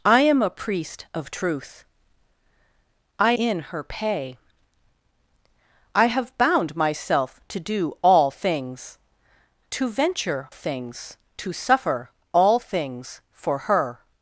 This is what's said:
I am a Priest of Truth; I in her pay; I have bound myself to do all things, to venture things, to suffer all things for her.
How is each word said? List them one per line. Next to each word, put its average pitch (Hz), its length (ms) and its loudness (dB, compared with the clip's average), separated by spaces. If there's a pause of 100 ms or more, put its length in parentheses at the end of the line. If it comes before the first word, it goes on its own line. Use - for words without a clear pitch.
I 233 160 6
am 294 200 4
a 202 80 2
Priest - 640 -6
of 151 160 -6
Truth; - 540 -6 (1400)
I 226 160 2
in 226 240 -2
her 151 240 -10
pay; 151 560 -8 (1500)
I 220 140 4
have 240 320 -4
bound 240 360 2
myself 156 760 -2
to 196 100 -8
do 175 420 -4
all 165 300 6
things, 135 680 -4 (720)
to - 180 -4
venture 208 640 -2
things, 123 680 -10 (220)
to 180 160 -8
suffer 151 580 0 (220)
all 202 260 6
things 131 600 -6 (100)
for 139 280 -4
her. 143 420 0 (200)